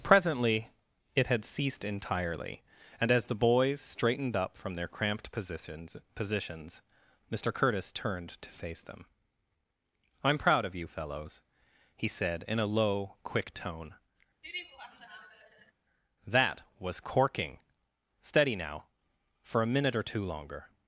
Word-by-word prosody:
Presently 125 - +6 0.5
it 130 - +5
had 120 -4 +2
ceased 135 -7 -2
entirely, 90 -5 -3 0.4
and 115 +1 +4
as 125 -2 +6
the 125 - -2
boys 125 +6 +5
straightened 125 -1 0
up 95 -1 -1
from 100 - -7
their 85 0 -4
cramped 105 0 -2
positions 85 -6 -8 0.2
positions 85 -6 -4 0.5
Mister - - 0
Curtis - - +2
turned 85 -1 -5
to - - -11
face 85 -1 -9
them. - - -16 1.2
"I'm 145 +2 +5
proud 140 -5 +5
of 90 - -6
you, 85 -2 -6
fellows," 75 -1 -9 0.5
he - - -1
said 85 -1 -1
in 110 +1 0
a 105 -1 +1
low, 100 -3 +1
quick - - -3
tone. 80 -1 -9 2.3
"That - - +4 0.2
was - - -4
corking! - - +1 0.6
Steady, 145 -7 +4
now, 75 -4 -7 0.5
for 115 - +1
a 115 +2 +1
minute 135 -2 +3
or 110 - +1
two 105 -1 -3
longer." 75 -5 -9
105 Hz, 130 wpm, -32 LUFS, 85-120 Hz, 2.3 s, Presently